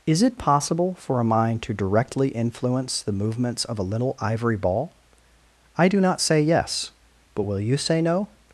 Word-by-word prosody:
Is 160 Hz, +6 st, +4 dB
it 250 Hz, -1 st, +2 dB
possible 165 Hz, +5 st, +1 dB
for 130 Hz, -6 st, -2 dB
a 120 Hz, -, +1 dB
mind 115 Hz, 0 st, +2 dB
to 115 Hz, -, -5 dB
directly 110 Hz, +7 st, 0 dB
influence 125 Hz, +2 st, -2 dB
the -, -, -4 dB
movements 110 Hz, +4 st, -2 dB
of 115 Hz, -, -7 dB
a 100 Hz, -, -2 dB
little 115 Hz, +8 st, -3 dB
ivory 115 Hz, +1 st, -1 dB
ball? 90 Hz, -2 st, -2 dB, 0.8 s
I 170 Hz, +3 st, +6 dB
do 195 Hz, 0 st, +3 dB
not 185 Hz, -1 st, +2 dB
say 155 Hz, -2 st, +4 dB
yes, 165 Hz, +2 st, +1 dB, 0.4 s
but 105 Hz, -, -1 dB
will 100 Hz, -1 st, -3 dB
you 115 Hz, +7 st, 0 dB
say 165 Hz, +3 st, +1 dB
no? 175 Hz, +5 st, 0 dB
125 Hz, 185 wpm, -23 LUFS, 110-160 Hz, 0.8 s, I